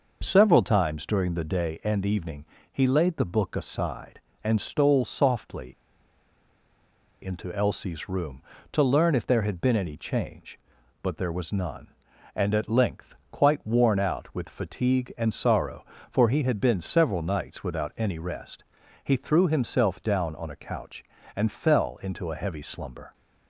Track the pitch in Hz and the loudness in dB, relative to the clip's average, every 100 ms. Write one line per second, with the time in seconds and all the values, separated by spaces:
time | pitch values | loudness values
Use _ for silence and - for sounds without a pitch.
0 | _ _ - 190 214 147 101 104 80 78 | _ _ 2 4 6 6 6 2 2 -2
1 | - 101 92 85 80 92 85 80 107 104 | -2 0 2 -2 -2 -2 -2 -2 -2 0
2 | 98 104 82 73 - - _ - 131 139 | 0 -2 -2 -10 -14 -20 _ 0 2 4
3 | 180 - 92 104 98 95 - - 87 60 | 2 0 0 0 0 -4 -6 -4 -4 -4
4 | - - _ _ 107 110 - - 143 139 | -12 -20 _ _ 0 0 0 2 4 4
5 | 123 - 139 123 - 78 64 - _ _ | 2 2 2 2 -6 -12 -12 -16 _ _
6 | _ _ _ _ _ _ _ _ _ _ | _ _ _ _ _ _ _ _ _ _
7 | _ _ 95 92 92 98 104 - 95 82 | _ _ -8 -8 -6 -2 -2 -2 -6 -8
8 | - 92 80 67 - - - - 135 143 | -4 -4 -4 -8 -18 -20 -6 0 4 4
9 | 170 135 - 120 104 90 131 113 87 73 | 4 2 2 0 2 0 2 2 -2 -8
10 | - 127 - 82 - - _ _ _ _ | -4 -4 -4 -10 -20 -20 _ _ _ _
11 | 95 82 90 85 85 101 85 67 62 _ | -4 -2 -2 -2 -2 -2 -2 -6 -16 _
12 | _ _ - - 101 107 - 117 110 - | _ _ -12 -2 2 2 2 2 2 -2
13 | - - _ - 143 151 110 117 120 98 | -20 -20 _ 2 2 2 0 4 4 4
14 | 98 71 - - 87 - 87 - 127 131 | 0 -2 -6 -8 -8 -8 -10 -2 0 0
15 | 123 - 113 - 123 107 71 62 - - | -2 -2 -2 0 2 2 0 -8 -18 -20
16 | - - 117 143 131 110 127 98 - 165 | -4 2 4 4 0 0 0 0 0 2
17 | 147 92 80 98 67 - 95 80 73 - | 2 0 0 -2 -4 -8 -6 -4 -4 -2
18 | 110 80 85 76 - - _ _ _ - | -4 -2 -6 -8 -10 -18 _ _ _ -14
19 | - 135 - 156 180 151 120 135 107 - | -2 -2 2 2 2 0 0 0 0 0
20 | 110 98 82 78 82 73 - 87 - - | -2 0 -2 -4 -10 -10 -8 -10 -10 -18
21 | _ _ - - 214 - 160 139 67 - | _ _ -12 -2 -2 0 2 2 2 -4
22 | 95 82 87 76 95 80 - - 71 62 | -6 -4 -6 -4 -6 -6 -8 -8 -10 -10
23 | - _ _ _ | -16 _ _ _